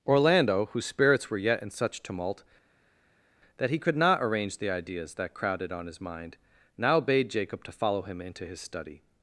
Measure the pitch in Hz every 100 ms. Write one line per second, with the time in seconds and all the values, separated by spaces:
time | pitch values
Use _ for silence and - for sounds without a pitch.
0 | - 139 151 180 123 98 107 120 - -
1 | 139 135 - 104 104 117 104 - 117 -
2 | - 95 87 101 _ _ _ _ _ _
3 | _ _ _ _ _ - 127 156 170 151
4 | 170 185 117 110 101 - 104 90 85 87
5 | 80 - 90 - 101 92 92 87 85 78
6 | 90 82 82 - _ _ _ - 123 160
7 | 131 135 120 110 98 101 - - 110 101
8 | 95 90 90 87 87 90 - 87 76 73
9 | _ _